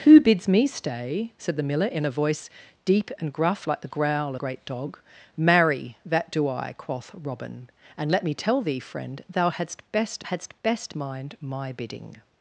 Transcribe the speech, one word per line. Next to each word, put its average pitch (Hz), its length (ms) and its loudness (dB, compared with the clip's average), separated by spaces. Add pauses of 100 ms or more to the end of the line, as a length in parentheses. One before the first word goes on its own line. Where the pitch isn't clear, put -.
"Who 302 140 12
bids 226 280 4
me 196 180 6
stay?" 147 720 -6
said 156 200 -4
the 143 120 -2
Miller 147 160 0
in 156 200 -4
a 139 120 -2
voice 147 320 0 (360)
deep 202 340 2
and 156 120 -4
gruff, 165 360 -2
like 147 140 -2
the - 120 -12
growl 147 420 -2
a 127 80 -8
great 131 220 -8
dog. 139 360 -8 (360)
"Marry, 160 680 2
that 160 280 -2
do 147 160 -2
I," 127 300 -6
quoth - 380 -8
Robin; 123 560 -12 (260)
"and 151 140 -4
let - 120 2
me 151 120 -2
tell 254 260 0
thee, 143 200 -4
friend, 131 500 -12
thou 175 180 2
hadst - 420 -6
best - 360 -4
hadst - 400 -10
best 226 340 -4
mind 135 460 -8
my 135 320 -8
bidding." 113 500 -12 (180)